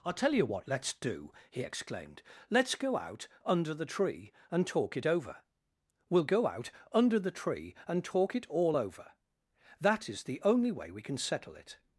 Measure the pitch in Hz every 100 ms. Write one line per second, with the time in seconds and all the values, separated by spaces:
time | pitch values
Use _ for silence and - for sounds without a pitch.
0 | 175 180 269 277 123 98 - 131 - -
1 | 131 80 76 - - - 127 - - 101
2 | 76 73 - - - 226 254 - 269 214
3 | 85 104 - - - 180 156 156 165 -
4 | 185 80 101 _ _ 170 175 170 104 123
5 | 151 170 123 - _ _ _ _ _ _
6 | _ 175 147 202 196 92 - - - 220
7 | 247 220 185 - - 92 85 - - 175
8 | - 185 190 247 - 165 170 151 101 -
9 | - _ _ _ _ _ - - 190 214
10 | - 101 - 127 202 247 240 147 82 139
11 | - 139 - 156 - - - - _